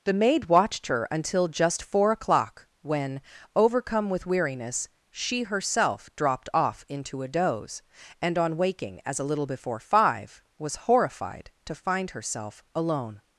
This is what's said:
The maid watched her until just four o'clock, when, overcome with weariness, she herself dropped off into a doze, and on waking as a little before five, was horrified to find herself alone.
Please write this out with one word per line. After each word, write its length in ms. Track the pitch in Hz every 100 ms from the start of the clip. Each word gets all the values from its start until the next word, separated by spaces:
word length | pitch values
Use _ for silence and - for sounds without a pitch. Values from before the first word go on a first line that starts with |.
The 100 | -
maid 320 | 196 226 311
watched 420 | 180 170 214 - -
her 200 | 123 110
until 360 | 160 151 190 175
just 360 | 147 170 -
four 280 | - 202 202
o'clock, 560 | 220 - 156 110 - _ _
when, 400 | 139 147 139 135 - - -
overcome 540 | - 226 247 - 220 208
with 160 | 185
weariness, 640 | 180 180 151 131 120 - - _ _
she 320 | - - 247
herself 680 | 220 202 - 233 175 101 -
dropped 340 | - 147 131 -
off 280 | 160 135 - -
into 320 | 143 131 135
a 60 | 131
doze, 560 | 160 180 110 98 - _ - - -
and 160 | 170
on 220 | 175 165 160
waking 440 | 185 185 107 90
as 140 | - 139
a 40 |
little 220 | 139 151
before 340 | 139 131 131 113
five, 640 | - 208 196 113 107 - _ _
was 300 | 151 - -
horrified 640 | 247 160 - 92 87 - _
to 100 | -
find 360 | 151 - 185 185
herself 520 | 123 - 120 107 - _
alone. 460 | 160 165 151 117 104 _